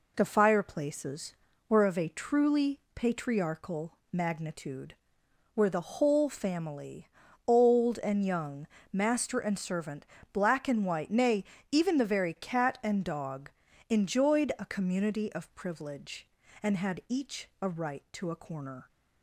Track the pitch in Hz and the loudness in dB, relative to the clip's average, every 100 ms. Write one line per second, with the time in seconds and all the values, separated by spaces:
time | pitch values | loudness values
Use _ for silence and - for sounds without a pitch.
0 | _ - 208 - 311 214 - - 147 - | _ 0 2 6 6 4 0 -8 -8 -8
1 | 143 143 - _ _ _ _ 220 202 180 | -10 -10 -14 _ _ _ _ 4 4 2
2 | 160 - - 285 294 294 277 277 _ - | -4 -6 -2 2 4 2 0 -2 _ -2
3 | 240 233 - 220 165 160 - 160 165 _ | -2 0 0 0 0 -4 -6 -8 -8 _
4 | _ 175 170 156 156 - 151 135 143 - | _ -2 -2 -4 -8 -8 -10 -10 -12 -18
5 | _ _ _ _ _ - 202 175 - - | _ _ _ _ _ 0 2 0 -6 0
6 | 294 294 294 - 196 175 160 143 139 139 | 4 4 2 -2 -4 -4 -6 -10 -12 -14
7 | - _ - _ - 240 240 240 240 226 | -18 _ -20 _ 4 6 8 6 4 0
8 | 208 208 196 175 147 143 151 - _ 190 | -2 0 0 0 -4 -10 -14 -20 _ -2
9 | 208 240 - 247 214 196 - 175 151 143 | 0 0 -2 -2 -2 -4 -4 -6 -6 -12
10 | - - - 202 208 262 - 226 185 165 | -14 -20 -8 2 2 2 0 0 0 -2
11 | 151 220 254 208 - - _ 294 339 311 | 0 2 2 2 -4 -20 _ 2 4 2
12 | 214 208 175 170 - 247 247 - 214 202 | 2 2 0 -4 -2 2 2 0 -2 -2
13 | 180 147 135 135 143 _ _ _ _ 220 | -2 -4 -6 -8 -14 _ _ _ _ 0
14 | 190 247 277 302 294 - 190 - 185 185 | 2 2 4 4 2 -4 -6 -4 -2 0
15 | 214 208 208 170 - - 180 165 147 143 | 0 -2 -6 -8 -12 -10 -10 -8 -10 -12
16 | - - - _ _ - 208 196 196 175 | -14 -16 -18 _ _ -4 -2 0 -2 -4
17 | _ 254 262 - - _ 190 165 156 139 | _ -6 -4 -14 -16 _ -6 -4 -6 -8
18 | _ - 175 165 - 156 139 131 - _ | _ -8 -6 -6 -10 -10 -10 -12 -18 _
19 | _ _ | _ _